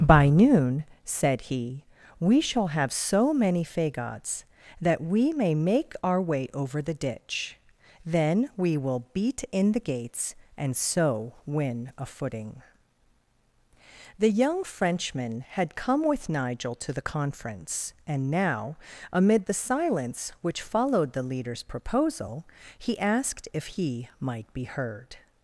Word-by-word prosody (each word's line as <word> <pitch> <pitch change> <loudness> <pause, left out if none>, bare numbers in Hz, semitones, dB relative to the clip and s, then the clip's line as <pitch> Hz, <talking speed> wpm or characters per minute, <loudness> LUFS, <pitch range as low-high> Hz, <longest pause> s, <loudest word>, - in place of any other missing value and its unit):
"By 155 -3 +10
noon," 155 - +7 0.2
said 130 -2 +1
he, 130 +2 -6 0.3
"we 225 - +6
shall 240 -10 +1
have 145 -6 0
so 235 - +3
many 185 -9 +3
fagots 145 -7 -4 0.4
that 165 -1 +3
we 210 - +2
may 225 - +2
make 190 - +2
our 180 +1 +2
way 145 -9 -1
over 140 +2 -3
the 165 +2 -4
ditch. 135 -5 -5 0.4
Then 170 - +2
we 175 -4 +2
will 130 -3 -2
beat 235 +8 -1
in 195 +2 +3
the 245 - +1
gates 125 - -4 0.2
and 135 -3 -3
so 125 -10 +1
win 135 -4 -3
a 135 - -7
footing." 110 -5 -8 1.5
The 220 +2 +5
young 285 - +2
Frenchman 170 - -2
had 175 +4 -3
come 265 +4 +1
with 290 - 0
Nigel 125 -4 -3
to 145 - -6
the 140 - -5
conference, 130 - -4 0.2
and 135 -3 -2
now, 165 -3 0 0.3
amid 195 +3 +5
the 205 - 0
silence 255 - -1
which 170 -1 -3
followed 220 - +1
the 130 0 -3
leader's 125 -2 -6
proposal, 255 - -2 0.3
he 235 -3 -3
asked 220 +7 0
if 155 -2 -5
he 125 -10 -4
might 120 -5 -7
be 130 - -6
heard. 125 -2 -8
155 Hz, 135 wpm, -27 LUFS, 130-205 Hz, 1.5 s, By